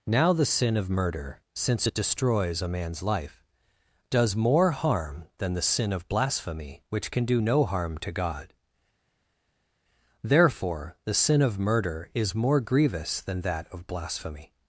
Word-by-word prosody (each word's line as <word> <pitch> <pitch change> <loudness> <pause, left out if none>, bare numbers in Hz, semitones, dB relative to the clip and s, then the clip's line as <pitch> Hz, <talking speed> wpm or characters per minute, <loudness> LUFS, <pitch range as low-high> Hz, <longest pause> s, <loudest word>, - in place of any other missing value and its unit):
Now 150 +12 +4
the 155 -5 +2
sin 115 -3 +2
of 95 -3 -3
murder, 85 -7 -3
since 120 -1 +1
it 115 - 0
destroys 105 -6 0
a 90 - -3
man's 85 -2 -5
life, 95 -7 -4 0.7
does 120 -5 +3
more 145 +12 +4
harm 85 - -2
than 95 -2 -2
the 90 - -4
sin 105 +5 +2
of 90 -1 -5
blasphemy, 85 - -3
which 105 0 -4
can 125 -1 -1
do 120 -1 +2
no 120 +7 +3
harm 85 -6 -4
to - - -6
God. 85 -6 -5 1.7
Therefore 90 - +3
the 105 - -2
sin 150 +2 +5
of 105 -7 0
murder 100 -5 -1
is 110 -4 0
more 130 +6 +2
grievous 130 - 0
than 90 -2 -5
that 90 -3 -4
of 90 0 -13
blasphemy. 80 -3 -7
100 Hz, 155 wpm, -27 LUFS, 85-120 Hz, 1.7 s, sin